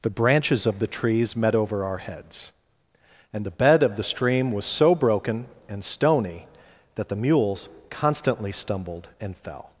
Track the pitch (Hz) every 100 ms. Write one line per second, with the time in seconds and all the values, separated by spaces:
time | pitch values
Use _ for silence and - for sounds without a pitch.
0 | 117 98 117 147 - 123 113 98 113 -
1 | 117 113 117 117 110 113 104 101 95 92
2 | - 80 - - - _ _ _ _ _
3 | _ _ _ - 101 - 131 160 131 101
4 | - - 123 127 131 104 - - 151 170
5 | 127 104 - 113 127 - - 101 - -
6 | 147 151 95 85 - - - _ _ -
7 | 104 104 127 160 104 98 - - - -
8 | 151 147 - - 101 - - 98 87 85
9 | - _ 101 90 - 71 - _